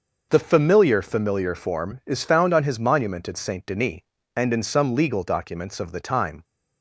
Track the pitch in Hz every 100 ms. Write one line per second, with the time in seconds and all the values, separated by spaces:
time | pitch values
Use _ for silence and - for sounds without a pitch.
0 | _ _ _ 156 - 165 151 208 180 104
1 | - 113 104 101 90 82 95 80 90 131
2 | - 131 - 165 180 165 143 113 117 147
3 | 107 90 92 90 - 90 - 98 120 82
4 | _ _ _ - 123 117 104 147 143 120
5 | 160 107 90 85 - 85 95 - 90 87
6 | - 131 90 76 _ _ _ _